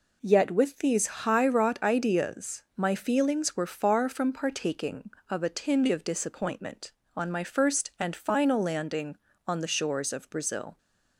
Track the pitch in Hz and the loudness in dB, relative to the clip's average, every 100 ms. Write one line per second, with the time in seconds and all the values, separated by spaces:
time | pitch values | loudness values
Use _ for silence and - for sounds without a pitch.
0 | _ _ 196 196 - 180 277 - 285 226 | _ _ 6 6 6 4 2 2 2 2
1 | - - 226 226 262 240 220 240 202 240 | 0 -4 2 4 4 4 2 0 0 2
2 | 233 175 135 - - - _ - 190 196 | 2 2 0 -6 -12 -14 _ -2 -2 0
3 | - 254 277 302 302 - 175 - 208 214 | 0 2 2 0 -2 -4 -6 0 2 2
4 | 254 - 262 262 269 269 170 160 151 - | 0 -2 -4 -2 -4 -2 -4 -4 -6 -8
5 | - - _ 185 170 - - 277 247 165 | -16 -20 _ -4 -4 -4 0 2 2 0
6 | - 170 - - 185 - - - - _ | -2 -4 -6 -4 -6 -6 -12 -12 -20 _
7 | _ - 170 175 180 - 277 277 - _ | _ -8 -4 -4 -4 2 2 2 -6 _
8 | 180 170 - 277 285 247 180 160 156 156 | -6 -4 -2 2 2 2 0 -2 -4 -6
9 | 151 - _ _ - 170 160 - 156 139 | -6 -12 _ _ -6 -4 -2 -2 -2 -2
10 | 139 135 - 156 147 110 - - _ _ | -4 -8 -8 -6 -6 -6 -10 -16 _ _
11 | _ | _